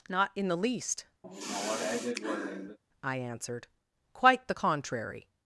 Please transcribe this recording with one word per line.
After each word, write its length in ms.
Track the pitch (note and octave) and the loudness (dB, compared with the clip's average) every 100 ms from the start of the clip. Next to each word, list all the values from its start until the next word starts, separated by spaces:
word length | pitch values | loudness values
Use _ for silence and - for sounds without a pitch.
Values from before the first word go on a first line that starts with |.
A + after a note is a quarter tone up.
| - | 0
"Not 220 | F#3 G3 | 2 2
in 120 | - G3 | 2 0
the 100 | E3+ | 2
least," 480 | A#3 A3 - - - _ - - - G#3 G#3+ A#3+ A#3+ A#3 B3 A#3 G#3+ - - G3 F#3+ - _ _ | 0 0 -4 -6 -8 _ -18 -12 -6 -4 -2 -2 -2 -2 -2 -4 -2 -4 -4 -8 -10 -16 _ _
I 140 | C3+ C3 | -4 -4
answered. 500 | B2 A#2 - A#2+ - _ _ _ _ | -6 -6 -6 -8 -10 _ _ _ _
"Quite 340 | - B3+ B3+ - | 6 8 8 0
the 80 | |
contrary. 800 | F#3+ F#3+ D3 - A#2+ A2 - - _ | 0 2 2 -2 -6 -6 -10 -16 _